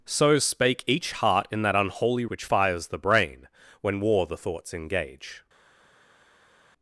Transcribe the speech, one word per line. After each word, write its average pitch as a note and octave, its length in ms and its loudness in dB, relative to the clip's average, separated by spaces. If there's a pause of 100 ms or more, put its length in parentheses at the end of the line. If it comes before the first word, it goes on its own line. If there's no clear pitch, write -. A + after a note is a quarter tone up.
So D3 340 2
spake B2+ 480 0
each D3 260 0
heart G2+ 380 2
in G#2+ 100 -4
that G2+ 140 0
unholy A#2 540 0
Which - 160 -10
fires F#2+ 440 0
the F2 100 -8
brain, D2+ 500 0 (340)
when G2+ 180 -2
war G2+ 260 2
the D#2+ 120 -8
thoughts - 360 -10
engage. D#2 720 -8 (1400)